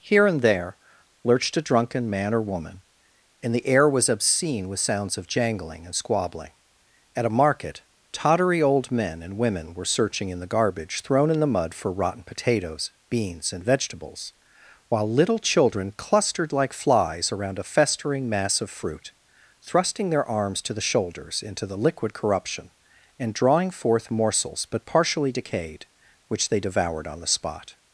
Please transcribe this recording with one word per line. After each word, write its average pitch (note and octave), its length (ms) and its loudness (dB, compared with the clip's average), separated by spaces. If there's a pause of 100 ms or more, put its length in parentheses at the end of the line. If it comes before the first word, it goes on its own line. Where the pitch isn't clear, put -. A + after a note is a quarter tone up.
Here G#3 220 6
and E3+ 160 2
there F#2+ 360 4 (460)
lurched A#2+ 340 2
a E3 40 0
drunken A#2+ 480 2
man G2+ 240 -2
or A2+ 80 2
woman, F#2+ 400 -6 (640)
and A#2 100 0
the A#2+ 140 0
air C3+ 200 6
was C3+ 220 2
obscene A2+ 580 0
with G2 120 -6
sounds G2+ 360 -2
of F#2 120 -8
jangling F2+ 580 -2
and F2+ 80 -12
squabbling. F2+ 600 -2 (640)
At A#2 120 0
a A2 100 2
market, C3+ 460 2 (280)
tottery E3+ 520 2
old C#3 260 4
men F#2 320 -2
and F#2+ 160 -8
women F2+ 380 0
were F2+ 180 -4
searching G#2 360 0
in F2+ 100 -6
the F2+ 140 -6
garbage G2 480 0
thrown C#3+ 280 4
in D#3+ 100 2
the D3+ 140 2
mud E2+ 220 0
for - 160 -4
rotten F2+ 320 -2
potatoes, F2+ 680 -2 (220)
beans, F#2+ 420 -4
and F2+ 100 -10
vegetables, F#2+ 680 -2 (560)
while G#2+ 180 0
little F3 320 4
children G#2+ 540 2
clustered - 580 0
like C#3 220 0
flies F2 580 2
around G2 280 -4
a G2 60 -8
festering C#3 680 0
mass G2+ 320 0
of G#2 80 -6
fruit, - 420 -8 (480)
thrusting - 480 0
their D3+ 180 0
arms G2+ 360 -2
to - 100 -8
the A2 160 -4
shoulders E2+ 540 -2
into G2+ 240 -8
the F#2+ 120 -8
liquid A2+ 360 -2
corruption, F#2 580 -2 (480)
and A2+ 140 -4
drawing D#3+ 360 2
forth A#2 400 0
morsels A2 540 -2
but - 220 -6
partially D#3 480 -2
decayed, E2+ 540 -8 (420)
which - 180 -2
they G#2 140 0
devoured F2 440 -2
on D#2+ 140 -10
the E2 80 -8
spot. - 480 -6 (180)